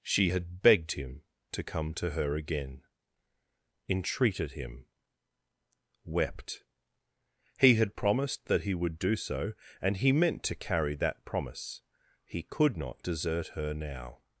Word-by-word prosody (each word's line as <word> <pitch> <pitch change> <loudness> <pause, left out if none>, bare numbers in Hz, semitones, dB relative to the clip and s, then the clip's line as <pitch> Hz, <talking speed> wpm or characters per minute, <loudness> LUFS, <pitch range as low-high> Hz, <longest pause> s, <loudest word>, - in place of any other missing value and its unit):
She 100 -3 +3
had 90 +1 -3
begged 100 -9 +7
him 70 +1 -7 0.3
to - - -4
come 80 -1 -4
to 90 0 -2
her 75 -1 -1
again; 70 -4 -5 1.1
entreated 95 +3 +1
him; - - -10 1.2
wept. - - -3 1.0
He 130 -2 +10
had 110 -2 +1
promised 130 +7 0
that - - +2
he 100 -2 -1
would 85 -2 -2
do 95 +6 +2
so, - - -4 0.3
and 95 +2 +1
he 135 +6 +5
meant 165 +3 +2
to - - 0
carry 75 -3 -1
that - - -2
promise. - - -5 0.4
He 85 - -6
could 150 - +2
not 65 -2 -8
desert 85 -1 -2
her 75 -1 -4
now. 70 -5 -8
85 Hz, 140 wpm, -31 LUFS, 75-100 Hz, 1.2 s, He